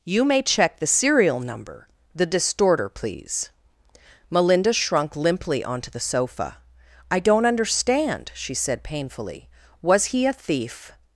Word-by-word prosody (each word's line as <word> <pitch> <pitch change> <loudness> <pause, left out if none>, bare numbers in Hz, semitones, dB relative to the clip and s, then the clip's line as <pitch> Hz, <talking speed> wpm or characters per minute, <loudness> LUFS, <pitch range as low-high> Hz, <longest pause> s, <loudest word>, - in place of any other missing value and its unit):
"You 210 +8 +1
may 275 -1 +3
check 170 -9 +2
the 155 - -4
serial 255 - +4
number. 120 -3 -12 0.3
The 180 +2 +1
distorter, 180 - +1
please." - - -6 0.8
Melinda 180 +5 +3
shrunk 150 -9 0
limply 165 -3 -1
onto 125 0 -7
the 120 - -11
sofa. 125 +2 -3 0.5
"I 180 +3 +1
don't 215 +4 +4
understand," 240 +5 0
she - - -8
said - - -2
painfully. 135 - -10 0.3
"Was 190 +3 +4
he 255 +3 -1
a 270 - +2
thief?" 135 - -6
180 Hz, 135 wpm, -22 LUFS, 135-225 Hz, 0.8 s, serial